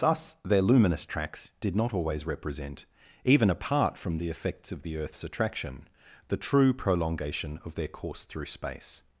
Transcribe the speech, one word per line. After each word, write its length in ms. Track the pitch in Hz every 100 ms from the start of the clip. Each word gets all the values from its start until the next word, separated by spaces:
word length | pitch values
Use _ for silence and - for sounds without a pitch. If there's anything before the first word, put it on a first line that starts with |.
Thus, 360 | 143 165 - -
their 200 | 92 98
luminous 420 | 95 131 98 78
tracks 460 | - 80 78 - - _
did 160 | 104
not 180 | 92 117
always 320 | 101 80 76
represent 640 | 76 - 78 71 71 71 - _ - _
(even 280 | 127 139 107
apart 480 | 85 - 143 107 -
from 180 | 98 80
the 120 | 85
effects 420 | 80 95 - -
of 100 | 92
the 160 | 85 78
earth's 260 | 76 -
attraction) 640 | 76 - 110 - 73 64 - _ - - _
the 120 | 98
true 320 | - 139 135
prolongation 840 | 127 101 87 82 82 76 - 76 76
of 120 | -
their 120 | 80 78
course 360 | - 85 -
through 240 | - 82 73
space. 560 | - 69 64 - - _ _